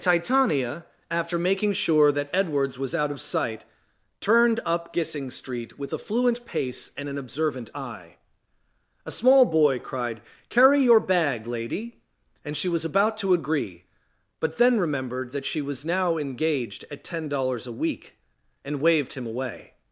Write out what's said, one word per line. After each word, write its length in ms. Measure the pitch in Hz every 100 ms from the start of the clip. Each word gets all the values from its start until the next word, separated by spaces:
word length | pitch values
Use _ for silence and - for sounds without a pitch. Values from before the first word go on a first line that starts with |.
Titania, 840 | 185 175 170 262 247 143 123 156 - _ _
after 280 | 170 165 170
making 360 | 175 190 208
sure 360 | 196 - 151 147
that 200 | 143 143
Edwards 460 | 180 185 143 139 127
was 160 | 135
out 180 | 160 147
of 80 | 143
sight, 460 | - 165 131 110 - _ _ _ _ _
turned 400 | - 233 233 220
up 300 | 175 170 170
Gissing 380 | 170 160 151 135
Street 460 | - - 123 113 -
with 140 | 139
a 60 | 147
fluent 480 | - 226 247 240 -
pace 460 | 165 131 127 - -
and 120 | 143
an 100 | 139
observant 520 | 127 147 156 127 113
eye. 420 | 147 131 104 85 - _ _ _ _ _ _ _ _ 160
A 60 |
small 320 | - 240 269
boy 360 | 220 160 147 127
cried, 420 | - 131 120 113 - - _
"Carry 320 | 240 262 285
your 180 | 254 226
bag, 460 | 156 185 151 120 110
lady?" 480 | 117 117 175 233 _ _ _ _ _
and 120 | 147 151
she 120 | 185
was 160 | 170
about 340 | 160 185 214 220
to 160 | 196
agree, 500 | 175 147 156 107 87 _ _ _ _ _ _
but 180 | 160 -
then 200 | 247 233
remembered 540 | 165 139 131 127 127
that 140 | 135 -
she 160 | 160
was 220 | 143 139
now 340 | 156 180 180 160
engaged 680 | 139 127 160 143 113 - -
at 140 | 143
ten 240 | - 165 156
dollars 380 | 139 131 123 123
a 60 |
week 440 | 117 160 127 - _ _ _ _ _
and 180 | 143 147
waved 320 | 160 160 135
him 120 | 139 117
away. 480 | 117 127 85 - _ _